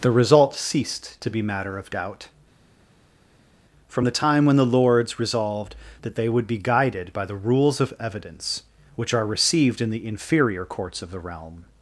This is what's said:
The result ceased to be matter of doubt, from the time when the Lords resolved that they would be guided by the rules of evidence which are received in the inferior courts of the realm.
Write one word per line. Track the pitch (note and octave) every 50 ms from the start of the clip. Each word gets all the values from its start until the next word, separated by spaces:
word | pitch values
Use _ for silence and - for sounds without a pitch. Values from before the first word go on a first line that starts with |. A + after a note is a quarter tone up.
The | - B2+
result | A2+ A#2+ A#2+ A2+ D3 D3+ C#3 C#3 -
ceased | - - - - D3 A2+ - - - - - - _
to | - B2
be | - A2+ G#2+
matter | G#2 G2+ G2 G2 G2 F#2+
of | G2 G2 -
doubt, | - G2 F2 G2 G2+ _ - - _ _ _ _ _ _ _ _ _ _ _ _ _ _ _ _ _ _ _ _ _ _ _ _ _ _ _ _ _ _ _ _
from | - B2+ A#2+
the | B2
time | A#2+ - D3 D3+ D3 D3 D3
when | C#3+ C#3
the | C#3 C3
Lords | A#2+ A#2+ B2+ B2+ B2 A#2+ A#2+ A#2 A#2 - -
resolved | A#2 G#2+ - A#2 G#2+ G#2 G#2 G#2 G#2 - - - - - - -
that | - A#2 -
they | - A2+
would | A#2 A2+ A#2+ A#2
be | G#2 A#2
guided | G#2 F#2 B2+ A#2+ B2+ C#3 B2+ G#2 F#2+ F2+ F#2 -
by | G#2 G2
the | F2+ G2+ G2
rules | G2 A2+ B2 C3+ C#3+ D3 C3+ -
of | C#3 - - -
evidence | A2+ A2+ G2 G#2+ - F2 D#2+ - - - - - - _ _ _ - _ -
which | - A#2 -
are | B2 A#2 A2
received | G#2 G#2+ - - - - E3 D3 B2 A2 -
in | A#2+ A2
the | A2 A2+ A2
inferior | A2+ G#2+ G2 - - E3 D#3+ C3+ A#2 G2 F2+ F#2
courts | - - - G2 F2 - -
of | G2+ E2+
the | F#2 F#2
realm. | E2+ F2 E2 D#2+ D#2+ E2 E2 F2 F2+ - _ _